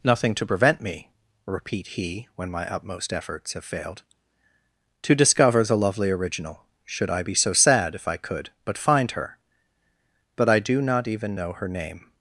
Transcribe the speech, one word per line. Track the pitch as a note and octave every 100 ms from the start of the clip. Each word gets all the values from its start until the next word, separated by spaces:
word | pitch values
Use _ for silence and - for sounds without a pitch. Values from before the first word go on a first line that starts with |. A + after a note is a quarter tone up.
'Nothing | B2+ A#2+ A#2+
to | G#2
prevent | G#2+ F#2+ C3 F3
me!' | G#2+ D#2 - _ _ _
repeat | - F#2 - G2+ -
he, | - F2 F#2+ B2
'when | - F#2
my | F2 E2+
utmost | G2 F#2+ F2+ -
efforts | F2 - D#2+ -
have | -
failed | - E2+ D#2+ - _ _ _ _ _ _ _ _ _ _
to | -
discover | C#3+ C#3+ - C3 A#2
the | G#2+ A2
lovely | G2+ G2+ G2
original. | F#2 F2+ - D#2+ D#2 _ _
Should | - - F#2+
I | F2+
be | F2+
so | F#2 G#2
sad | F2+ D3+ B2+ E2+
if | E2 -
I | F2
could | - D2+ - _
but | - -
find | - D3 A#2
her? | - C2+ - _ _ _ _ _ _ _ _ _ -
But | A2+
I | G#2+
do | G#2 C3
not | C3+ B2 A#2
even | G#2+ G#2+
know | F#2+ F2
her | F2 F#2+
name. | F2+ D#2+ E2+ - _